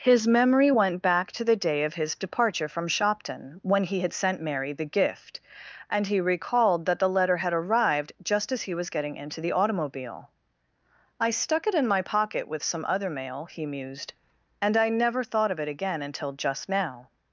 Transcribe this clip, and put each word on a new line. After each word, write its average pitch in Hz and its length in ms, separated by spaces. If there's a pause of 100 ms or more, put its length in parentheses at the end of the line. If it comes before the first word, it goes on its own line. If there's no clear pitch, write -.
His 240 240
memory 254 440
went 196 320
back 180 320
to 226 120
the 226 120
day 151 260
of 151 120
his 156 200
departure 185 540
from 170 180
Shopton 160 760
when 196 200
he 185 160
had 175 140
sent 185 280
Mary 143 300
the 151 140
gift, - 560 (500)
and 208 160
he 196 140
recalled 180 640
that 175 160
the 190 80
letter 185 260
had 175 180
arrived 170 600 (100)
just 208 300
as 247 80
he 185 120
was 175 180
getting 147 260
into 147 240
the 170 100
automobile. 143 800 (880)
"I 226 120
stuck 320 360
it 403 80
in 269 140
my 196 120
pocket 214 460
with 156 160
some 160 220
other 190 240
mail," 135 380
he 160 180
mused, 139 480 (480)
"and 214 160
I 226 120
never 233 360
thought 214 260
of 160 80
it 151 80
again 156 340
until 143 300
just 139 380
now. 147 400 (240)